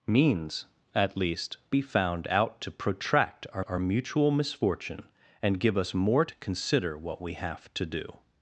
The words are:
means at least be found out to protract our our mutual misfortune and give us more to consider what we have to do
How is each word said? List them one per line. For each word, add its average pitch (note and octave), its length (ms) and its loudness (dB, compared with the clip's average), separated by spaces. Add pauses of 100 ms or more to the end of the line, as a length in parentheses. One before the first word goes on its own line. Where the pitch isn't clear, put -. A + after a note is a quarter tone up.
means G#2 580 2 (300)
at G2+ 200 2
least F2 420 -4 (140)
be C#3 100 2
found F2 460 0
out G#2 340 0
to - 100 -8
protract - 800 0
our F#2+ 140 -4
our F2+ 120 -2
mutual B2 520 2
misfortune A2 760 -2 (340)
and G2 180 2
give G2+ 180 2
us F#2 160 -2
more A2+ 320 4
to - 100 -12
consider F#2 640 -2
what E2 240 -8
we E2+ 120 -6
have - 400 -8
to F#2+ 120 -4
do E2 340 -8 (220)